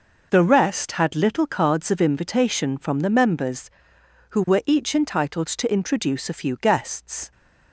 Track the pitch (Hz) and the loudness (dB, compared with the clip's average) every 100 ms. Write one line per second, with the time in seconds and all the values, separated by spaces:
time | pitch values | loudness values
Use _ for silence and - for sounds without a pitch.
0 | _ _ _ 185 175 269 160 - - - | _ _ _ 4 6 4 4 -4 -10 -2
1 | 160 151 208 - 302 - 156 160 - 185 | -2 2 -2 0 -4 0 0 0 -2 0
2 | 160 143 175 247 247 - 139 135 - 139 | 2 0 -2 0 0 0 -4 -4 -4 -2
3 | 185 233 240 160 131 127 - _ _ _ | 0 2 2 2 -2 -6 -14 _ _ _
4 | _ _ _ 214 180 190 - 294 233 302 | _ _ _ -2 2 0 2 0 2 0
5 | 294 170 147 170 160 - - 202 180 262 | 0 0 -2 -2 -6 -4 -2 -2 -2 -2
6 | 147 135 - - 139 127 220 165 - - | -2 -4 -6 -6 -6 -2 0 0 -2 -16
7 | - - - _ _ _ _ | -14 -16 -16 _ _ _ _